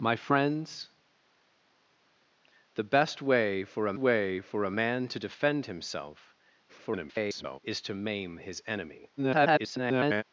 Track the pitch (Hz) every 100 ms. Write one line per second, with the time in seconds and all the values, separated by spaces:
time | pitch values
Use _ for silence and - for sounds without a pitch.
0 | 113 113 - 139 143 151 160 - - _
1 | _ _ _ _ _ _ _ _ _ _
2 | _ _ _ _ _ _ _ - 107 139
3 | 151 - 139 127 104 98 98 - 104 98
4 | 131 113 98 92 - 104 98 101 117 123
5 | 127 113 101 - 147 147 127 87 - 85
6 | 73 76 - _ _ _ _ - - 98
7 | 76 - 104 - 69 69 110 107 - 98
8 | 107 101 92 82 98 87 - 107 80 -
9 | - - 135 151 147 151 110 123 123 131
10 | 143 104 -